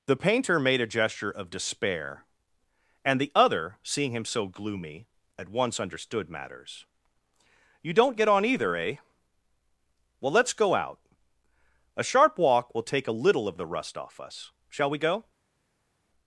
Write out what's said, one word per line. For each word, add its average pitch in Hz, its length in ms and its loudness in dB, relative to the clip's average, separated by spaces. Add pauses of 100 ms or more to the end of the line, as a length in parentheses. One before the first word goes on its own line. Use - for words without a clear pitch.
The 135 80 4
painter 196 460 2
made 131 220 2
a 117 60 0
gesture 107 420 -2
of 92 200 -10
despair, 85 760 -6 (800)
and 135 160 2
the 143 160 -2
other, 104 480 2
seeing 143 280 -4
him 117 140 -6
so 104 220 -4
gloomy, 92 600 -10 (300)
at 95 120 -14
once 120 300 -2
understood 90 500 -6
matters. 65 560 -16 (960)
'You 165 120 -6
don't 233 240 4
get 214 100 2
on 202 180 4
either, 240 300 0
eh? 85 200 -4 (1200)
Well, 135 120 -2
let's 233 220 4
go 190 220 2
out. 71 240 -4 (960)
A - 80 -2
sharp 277 340 4
walk 127 360 4
will 113 100 -2
take 139 240 -2
a 120 40 -2
little 123 360 2
of 85 100 -6
the 90 80 -4
rust 80 320 -8
off 69 220 -12
us. - 320 -16 (160)
Shall 143 220 -2
we 151 80 -4
go? 170 280 -2 (1000)